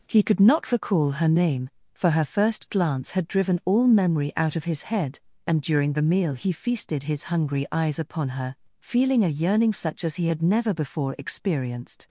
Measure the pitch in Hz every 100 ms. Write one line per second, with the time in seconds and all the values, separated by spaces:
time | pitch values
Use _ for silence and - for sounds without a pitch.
0 | _ 214 202 196 202 311 - 240 - 180
1 | 143 143 160 165 175 131 131 _ - -
2 | 175 160 151 - 214 220 - 196 165 131
3 | - 190 170 190 190 185 - 208 254 214
4 | 185 156 143 - 160 156 170 156 - 214
5 | 139 - - - - 165 143 151 143 143
6 | 151 185 170 131 190 170 - 240 - 147
7 | 143 147 - 170 147 143 139 160 160 147
8 | 156 165 139 127 127 127 - _ - 240
9 | 262 254 185 147 170 214 226 202 165 -
10 | 165 165 165 160 165 214 226 165 143 -
11 | 135 131 - - 202 147 127 120 120 -
12 | -